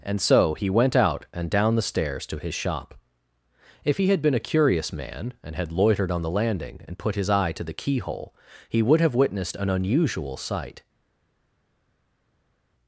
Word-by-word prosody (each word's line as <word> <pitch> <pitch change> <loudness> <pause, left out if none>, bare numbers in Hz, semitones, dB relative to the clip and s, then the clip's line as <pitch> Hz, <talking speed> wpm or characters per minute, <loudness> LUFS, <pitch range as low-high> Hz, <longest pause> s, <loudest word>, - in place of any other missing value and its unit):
And 100 0 -3
so 80 - +5
he 100 +4 -3
went 120 +6 +3
out - - +3
and 85 -1 -5
down 110 +4 +3
the 115 - +2
stairs 100 - -3
to - - -6
his - - -6
shop. - - -4 0.9
If 145 - +1
he 195 -1 +2
had 195 -4 +3
been 150 -3 +3
a - - +2
curious 125 - +2
man 125 +3 -8
and 80 - -11
had 90 -3 -4
loitered 95 +1 +2
on 85 -1 -2
the 80 - -3
landing 95 - -2
and 90 +2 -11
put 105 -2 -2
his 100 -1 -2
eye 100 -4 +2
to - - -7
the 80 -1 -8
keyhole, 135 - -4 0.3
he 115 - +2
would 150 +9 +5
have 160 -7 +3
witnessed 100 -9 0
an 100 -1 -3
unusual 95 - 0
sight. - - -6
100 Hz, 180 wpm, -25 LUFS, 90-125 Hz, 0.9 s, so